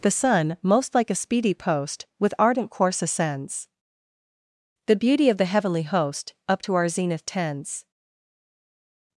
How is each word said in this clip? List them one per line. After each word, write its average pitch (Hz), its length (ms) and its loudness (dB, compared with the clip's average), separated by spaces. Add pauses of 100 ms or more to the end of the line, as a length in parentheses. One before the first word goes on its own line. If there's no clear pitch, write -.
The 202 100 4
Sun, 175 520 0
most 208 320 2
like 240 160 2
a 190 40 0
speedy 233 380 0
post, 147 540 -4 (100)
With 202 220 -2
ardent 233 320 2
course 185 320 0
ascends; 151 640 -4 (1200)
The 214 80 6
beauty 269 340 4
of 208 80 2
the 190 80 2
heavenly 180 380 0
host 151 500 -2 (160)
Up 190 140 0
to 196 140 -2
our 175 120 2
zenith 170 380 -2
tends. 151 600 -6 (1400)